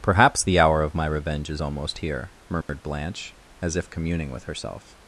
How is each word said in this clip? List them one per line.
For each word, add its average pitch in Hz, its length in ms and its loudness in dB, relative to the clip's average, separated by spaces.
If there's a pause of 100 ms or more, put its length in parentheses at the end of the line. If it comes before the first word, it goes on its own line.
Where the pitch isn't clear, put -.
"Perhaps 107 400 6
the 90 160 4
hour 80 240 8
of 76 140 -2
my 78 100 0
revenge 76 460 -2
is 76 100 -6
almost 73 400 -6
here," 71 320 -6 (160)
murmured 80 360 -6
Blanche, 76 520 -8 (260)
as 85 140 -2
if 87 160 -2
communing 82 400 -4
with 62 140 -12
herself. - 500 -12 (120)